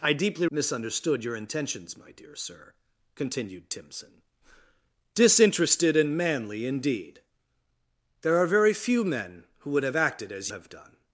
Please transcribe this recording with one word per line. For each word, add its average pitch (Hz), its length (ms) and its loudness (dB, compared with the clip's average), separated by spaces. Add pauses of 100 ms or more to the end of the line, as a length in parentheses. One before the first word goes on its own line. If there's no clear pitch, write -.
I 151 100 2
deeply 170 380 0
misunderstood 131 720 -4
your 117 120 -6
intentions, 107 640 -8
my 73 140 -20
dear - 240 -20
sir," - 400 -16 (400)
continued 101 520 -8
Timson." - 540 -16 (920)
Disinterested 202 800 4
and 151 200 2
manly, 123 520 -2
indeed! 131 540 -4 (1000)
There 165 160 2
are 180 80 4
very 214 280 4
few 240 300 0
men 98 420 -4 (160)
who 143 100 -6
would 143 120 2
have 135 120 -2
acted 135 360 -2
as 98 200 -10
have 98 200 -12
done." 67 280 -20 (160)